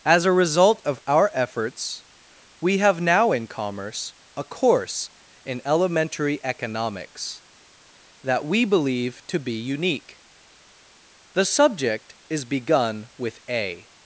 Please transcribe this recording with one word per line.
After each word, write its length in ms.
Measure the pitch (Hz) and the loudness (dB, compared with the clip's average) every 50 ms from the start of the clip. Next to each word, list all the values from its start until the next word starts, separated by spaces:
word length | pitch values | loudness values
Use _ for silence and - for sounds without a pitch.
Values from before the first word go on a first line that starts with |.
| _ | _
As 220 | 151 165 175 170 | 6 4 6 6
a 60 | 190 | 4
result 500 | 185 185 180 165 151 165 185 208 226 - - | 4 4 4 4 4 6 6 6 4 2 -2
of 140 | 151 135 - - | -6 -6 -4 -2
our 240 | - 143 156 196 208 - | 2 4 4 4 2 2
efforts 720 | 135 123 - - 120 110 123 - - - - - - - _ - - - - - - - - - - | -2 -2 -2 -2 -4 -4 -4 -6 -8 -10 -10 -10 -14 -16 _ -20 -20 -20 -20 -20 -20 -20 -20 -14 -4
we 200 | 165 180 196 190 | 0 0 2 4
have 200 | 202 202 185 170 | 4 4 2 2
now 320 | 175 170 170 190 233 226 | 2 2 4 4 4 2
in 140 | 151 120 113 | 2 0 -2
Commerce 720 | - - - 107 104 104 98 98 107 - - - - - - - - - | -6 -6 -6 -6 -6 -6 -8 -10 -10 -10 -10 -12 -12 -14 -20 -20 -14 -10
a 80 | 139 143 | -10 -10
course 680 | - - - 262 247 196 120 95 - - - - - - - - - - - - | -10 -6 2 4 4 4 4 0 -4 -8 -10 -10 -10 -14 -20 -20 -20 -20 -16 -10
in 160 | 139 127 123 - | -10 -10 -6 -2
elementary 760 | 139 151 165 185 185 170 160 160 156 - - 151 143 147 131 - | 0 2 2 2 0 0 -2 -2 -2 -4 -4 -2 -2 -4 -4 -4
economics 1000 | 131 123 - 120 113 110 113 117 113 101 92 80 - - - - - - - _ _ - - - - - _ - - - - - - - - - | -8 -6 -6 -8 -6 -4 -4 -4 -4 -6 -8 -12 -14 -14 -12 -12 -12 -12 -14 _ _ -20 -20 -20 -20 -20 _ -20 -20 -20 -20 -20 -20 -20 -10 -4
that 200 | 131 127 123 143 | -2 -2 -2 -2
we 220 | 151 190 226 240 | 0 0 0 2
believe 560 | 202 202 175 143 135 127 123 123 123 123 - - | 2 2 2 2 0 0 0 -2 -4 -6 -10 -10
to 120 | - - 165 | -6 -6 -4
be 200 | 131 131 117 113 | -4 -4 -6 -6
unique. 600 | 117 131 139 143 170 185 151 - - - - - - - - - - - - - - - - - - - - - _ - - - _ _ - | -6 -6 -4 -2 -2 -2 -4 -4 -8 -16 -20 -20 -20 -20 -20 -20 -20 -20 -20 -20 -20 -20 -20 -20 -20 -20 -20 -20 _ -20 -20 -20 _ _ -2
The 120 | 180 196 | 0 0
subject 720 | 190 - - 285 302 226 156 135 117 110 113 - - - - - - | 0 4 4 4 2 2 0 -2 -2 -2 -4 -8 -16 -20 -20 -10 -8
is 160 | 156 151 131 | -6 -6 -4
begun 640 | 120 139 135 120 135 160 139 120 113 110 107 107 - - | -4 -4 -4 0 0 2 2 2 0 -4 -6 -12 -16 -12
with 240 | - 127 113 - - - | -8 -8 -8 -8 -8 -10
a 440 | - 123 117 104 95 87 85 98 - - - - | -6 -4 -4 -4 -4 -8 -10 -14 -20 -20 -20 -20